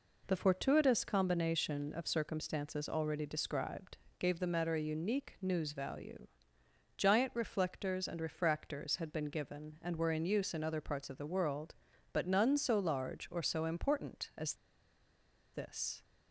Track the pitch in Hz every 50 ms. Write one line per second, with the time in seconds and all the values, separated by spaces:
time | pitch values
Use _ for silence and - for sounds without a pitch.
0 | _ _ _ _ - - 196 - - 196 185 - - 262 285 311 294 269 240 -
1 | - - - 196 190 180 180 170 165 165 165 - - - 147 143 143 147 - -
2 | 165 - - 160 151 - 156 156 - - - 147 147 - - 147 147 - - 160
3 | 156 151 151 147 151 156 - 151 - - - 135 - - - - 185 - - -
4 | - - _ _ - 180 175 170 180 175 175 165 165 165 160 160 151 156 156 156
5 | 160 196 247 277 - - - - 190 185 180 170 156 147 147 143 135 139 - -
6 | - - - - - - _ _ _ _ _ _ _ _ _ _ _ _ _ -
7 | - 196 208 233 262 - - 233 220 - - 202 185 180 - - - 190 185 185
8 | 185 - - 165 160 156 - - 180 165 151 - - _ - 139 - - - -
9 | 170 156 - 156 151 147 - 156 147 - 143 147 151 151 151 160 - 175 170 160
10 | 165 165 160 156 160 180 208 208 190 - - 160 156 160 156 156 - - 151 143
11 | - - 131 - 147 151 175 190 175 151 139 147 156 165 - - _ _ _ -
12 | _ _ _ 156 - 180 185 190 220 262 285 285 - - 226 208 190 170 143 131
13 | 131 143 - 156 - - - 175 156 - - 160 160 160 165 170 - 269 294 277
14 | - 135 - _ - - _ - 156 151 - _ _ _ _ _ _ _ _ _
15 | _ _ _ _ _ _ _ _ _ _ _ - 131 - - - - - - -
16 | - _ _ _ _ _